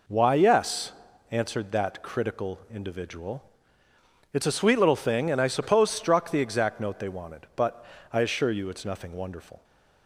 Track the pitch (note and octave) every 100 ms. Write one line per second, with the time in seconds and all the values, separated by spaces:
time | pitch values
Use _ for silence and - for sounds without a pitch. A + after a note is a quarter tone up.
0 | _ G#2+ A#2+ C#3+ G3+ E3+ - - - -
1 | - _ _ A#2 A2+ A#2+ G2+ G#2+ G2 -
2 | - - G#2+ - G2 F#2 - G#2+ F#2+ F2
3 | F2 E2+ F2 C3+ - _ _ _ _ _
4 | _ _ _ C#3+ D#3 - G3+ B3 F3+ C3+
5 | B2 A#2 D#3+ C3+ B2+ - - G#3+ G#3+ -
6 | - E3+ - D#3 A#2+ A2 G#2+ - G#2 G2
7 | G2 F#2 E2+ D#2 - - A#2 - - -
8 | - A2+ A#2 - C3 G#2 F#2+ F2+ G2+ F#2+
9 | F2 F2 F#2 F2 - - _ _ _ _